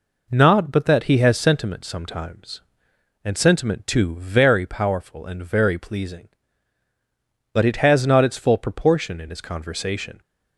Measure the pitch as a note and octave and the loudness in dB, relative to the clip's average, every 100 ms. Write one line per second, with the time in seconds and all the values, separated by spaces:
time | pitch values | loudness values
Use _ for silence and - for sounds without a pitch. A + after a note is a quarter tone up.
0 | _ _ _ B2 D3 G#3 D3+ D3+ D3+ C#3+ | _ _ _ 4 6 6 2 0 2 0
1 | - C3+ B2 A2+ D#3+ D3+ G#2+ F2+ - F#2 | 2 4 4 4 0 0 -4 -8 -10 -12
2 | F2 F2+ E2+ E2+ - - _ _ _ _ | -10 -10 -12 -14 -20 -20 _ _ _ _
3 | _ _ G#2 G2 E3 F3+ A#2 F2+ - C3 | _ _ -8 0 2 2 -2 -6 -2 -2
4 | F2+ E2+ F#2 G#2+ C3+ G#2+ F2+ - G#2 F#2 | -2 -4 -2 4 4 2 -2 -4 -4 -4
5 | - - - F2+ E2+ G#2+ G#2+ F2 - G2+ | -8 -18 -14 -12 -4 0 0 -2 -8 -10
6 | F#2+ F2 - _ _ _ _ _ _ _ | -8 -12 -20 _ _ _ _ _ _ _
7 | _ _ _ _ _ G#2+ A2+ - D3 D3 | _ _ _ _ _ 0 0 2 2 2
8 | C3 C3 C3 - - A2+ - - D#3 E3 | 4 4 2 0 0 0 -2 -2 0 0
9 | - E2+ D#2+ F#2 - E2+ D#2+ D#2+ F#2+ G2 | -4 -12 -12 -14 -10 -10 -8 -8 -6 -6
10 | - - _ _ _ | -10 -16 _ _ _